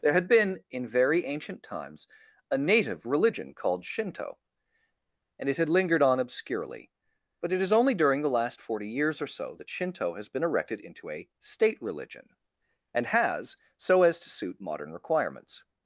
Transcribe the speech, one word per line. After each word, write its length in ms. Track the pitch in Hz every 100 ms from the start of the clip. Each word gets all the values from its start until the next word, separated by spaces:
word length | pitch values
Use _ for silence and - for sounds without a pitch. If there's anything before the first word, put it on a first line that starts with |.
There 120 | 147
had 140 | 170 185
been, 360 | 233 202 190 _
in 160 | 127 120
very 380 | 120 131 165
ancient 380 | 135 147 - -
times, 440 | - 90 71 76 - - - _ _
a 80 | 135
native 480 | 151 226 139 92
religion 480 | 113 147 220 - 67
called 320 | - 98 92
Shinto, 540 | - - 208 - - - _ _ _ _ _ _ _ _ _ -
and 80 | 139
it 100 | 135
had 120 | 156
lingered 340 | 175 185 160
on 160 | 139 131
obscurely. 720 | 123 - - 107 69 60 - _ _ _ _ _
But 140 | 175
it 80 | 180
is 120 | 185
only 200 | 220 262
during 280 | 196 151 135
the 80 | 147
last 300 | 120 117 -
forty 280 | - 110 104
years 340 | 123 151 151
or 60 | 147
so 280 | - 67
that 140 | 82 -
Shinto 460 | - 180 180 90
has 120 | 85 104
been 160 | 131
erected 360 | 165 110 73 107
into 300 | - - 80
a 200 | 76 - _
State 420 | - - 220 -
religion, 480 | 110 76 62 62 - _ _ _ _ _ _
and 140 | - 120
has 500 | 226 170 80 110 - _ _
so 260 | - 185
as 160 | 175 165
to 80 | -
suit 320 | - 95 -
modern 300 | 82 76 76
requirements. 720 | 82 - 160 92 67 - - _ _